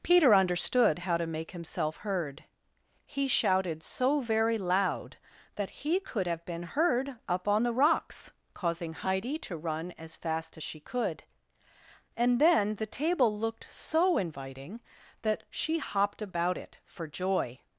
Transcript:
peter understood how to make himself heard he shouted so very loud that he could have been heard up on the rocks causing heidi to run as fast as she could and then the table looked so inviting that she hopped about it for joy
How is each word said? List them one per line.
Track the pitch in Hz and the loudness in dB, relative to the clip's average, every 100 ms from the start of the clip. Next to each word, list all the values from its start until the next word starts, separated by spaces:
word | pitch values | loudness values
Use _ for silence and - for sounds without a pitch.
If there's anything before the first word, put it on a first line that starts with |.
peter | - 349 294 | 4 6 8
understood | 196 185 175 - 254 220 160 | 6 4 0 0 4 4 2
how | 185 170 | -2 -2
to | 165 | 0
make | 160 160 | -4 -6
himself | 175 165 - 156 - | -8 -8 -2 -2 -2
heard | 214 190 147 139 - _ _ _ _ _ | -4 -2 -2 -8 -20 _ _ _ _ _
he | _ - 269 | _ -4 0
shouted | - 214 190 185 160 | 2 4 2 2 -4
so | - - 254 294 | -8 0 2 2
very | 226 220 226 226 | 2 2 2 0
loud | 180 185 185 123 110 - _ - - | 2 2 2 -2 -6 -14 _ -20 -14
that | - 196 | -6 -6
he | - 294 370 | -4 -2 0
could | - 226 175 | 0 -2 0
have | 165 | -2
been | - 170 | -4 -6
heard | 175 277 339 247 269 240 - | -4 0 2 2 -2 -8 -4
up | 180 - | -2 2
on | 208 | 2
the | 240 | 2
rocks | 233 285 262 - - - _ _ | 4 4 2 -4 -14 -14 _ _
causing | - 175 165 165 | -2 -2 0 -6
heidi | 156 196 190 226 311 | -4 -2 -2 -2 -6
to | - 165 | -4 -4
run | 165 156 175 - | -2 -2 -4 -8
as | 160 | -14
fast | - 165 160 - - | -6 -2 -2 -4 -10
as | |
she | - 156 | -10 -10
could | - 247 214 156 _ _ _ _ _ _ - - _ - | -6 -2 -2 -4 _ _ _ _ _ _ -20 -20 _ 0
and | 247 240 | 2 6
then | 320 262 202 214 | 6 6 2 -2
the | 220 | -6
table | - 311 339 233 208 | -2 0 2 2 2
looked | 226 - - | -4 -4 -18
so | - - 320 370 294 | -16 -2 2 2 2
inviting | 175 151 135 131 139 226 _ - - _ | -2 -6 -10 -10 -12 -12 _ -20 -20 _
that | 220 208 - | -4 -4 -6
she | - - 320 | -6 -2 -2
hopped | - 196 202 - | -2 0 0 -2
about | 196 170 175 175 | -6 -2 0 -2
it | 98 - _ | -8 -18 _
for | - 156 | -10 -8
joy | - 185 190 127 127 _ | -2 0 2 0 -8 _